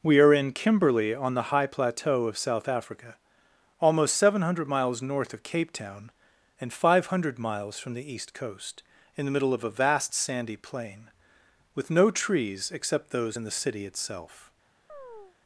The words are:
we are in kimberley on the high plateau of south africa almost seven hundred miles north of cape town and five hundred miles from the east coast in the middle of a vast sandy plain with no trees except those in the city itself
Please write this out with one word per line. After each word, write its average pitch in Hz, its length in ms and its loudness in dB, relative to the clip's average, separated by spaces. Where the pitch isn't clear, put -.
we 151 160 8
are 147 140 10
in 139 200 2
kimberley 135 600 2
on 127 220 -2
the 120 160 -4
high 143 160 2
plateau 127 580 -2
of 107 100 -4
south 117 320 -4
africa 117 500 -8
almost 160 360 4
seven 202 260 4
hundred 165 260 -2
miles 127 360 0
north 135 280 -4
of - 120 -14
cape 165 280 -4
town 101 380 -14
and 123 140 -10
five 175 340 4
hundred 165 300 -2
miles 107 400 -8
from 123 160 -12
the 131 200 -12
east - 200 -12
coast - 480 -12
in 147 100 -4
the 139 60 -2
middle 139 220 2
of 117 100 -2
a 113 60 -4
vast 139 460 0
sandy 120 400 -4
plain 110 560 -14
with - 160 -6
no 175 180 6
trees 110 640 -2
except - 380 -4
those 117 260 -4
in 117 80 -6
the 110 80 -8
city 107 360 -6
itself - 680 -12